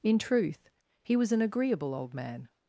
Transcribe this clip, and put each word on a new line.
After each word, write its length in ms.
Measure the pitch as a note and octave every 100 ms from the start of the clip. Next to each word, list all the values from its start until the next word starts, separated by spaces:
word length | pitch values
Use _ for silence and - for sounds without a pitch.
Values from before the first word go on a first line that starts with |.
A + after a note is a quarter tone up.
In 160 | A3 A3
truth, 500 | - B3 D#3+ D3+ _ _ _ _
he 120 | -
was 160 | A#3+ A3+
an 100 | A3+
agreeable 540 | A3+ A#3+ C4 F3+ C#3+
old 200 | C3 B2+
man. 360 | B2+ B2 A#2+ B2 _